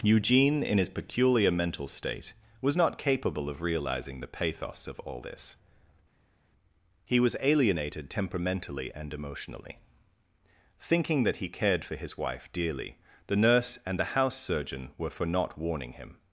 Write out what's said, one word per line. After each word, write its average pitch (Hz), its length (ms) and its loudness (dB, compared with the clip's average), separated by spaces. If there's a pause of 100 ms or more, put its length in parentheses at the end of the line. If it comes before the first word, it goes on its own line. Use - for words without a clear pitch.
Eugene 127 600 6
in 101 160 2
his 90 100 2
peculiar 120 600 2
mental 87 360 -2
state - 460 -8 (260)
was 143 160 0
not 170 220 2
capable 85 520 -2
of 71 120 -8
realizing 67 580 -2
the 64 140 -12
pathos - 540 -6
of 67 140 -10
all 65 200 -10
this. - 380 -12 (1500)
He 123 140 2
was 120 240 4
alienated 87 680 2
temperamentally 90 840 -4
and 76 180 -8
emotionally. 71 640 -10 (1040)
Thinking 160 440 2
that 98 140 4
he 92 100 -4
cared 92 360 0
for - 120 -6
his 78 200 -8
wife 65 360 -4
dearly, 73 460 -4 (300)
the 101 100 2
nurse 120 480 4
and 95 120 -2
the 85 140 -2
house 135 240 2
surgeon 69 640 -4
were 80 140 -4
for - 140 -2
not 87 320 0
warning 76 360 -4
him. - 240 -16 (140)